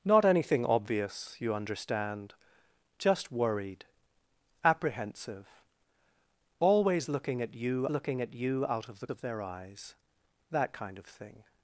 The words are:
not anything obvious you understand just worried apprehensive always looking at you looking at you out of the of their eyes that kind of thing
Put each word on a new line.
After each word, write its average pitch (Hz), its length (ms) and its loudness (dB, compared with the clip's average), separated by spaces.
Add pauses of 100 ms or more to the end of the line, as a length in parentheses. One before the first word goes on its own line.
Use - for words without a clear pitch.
not 208 220 6
anything 165 400 4
obvious 107 720 0
you 113 140 -2
understand 104 800 -4 (640)
just - 340 0
worried 107 540 -2 (760)
apprehensive 113 840 -2 (1120)
always 190 500 4
looking 131 320 -2
at 117 140 -6
you 127 340 0
looking 135 320 -2
at 117 140 -4
you 131 340 -2
out 113 200 -4
of 104 120 -16
the 127 80 -8
of 117 120 -8
their 113 200 -6
eyes 92 540 -12 (560)
that 143 220 0
kind 95 260 -10
of 101 60 -20
thing 107 400 -18 (180)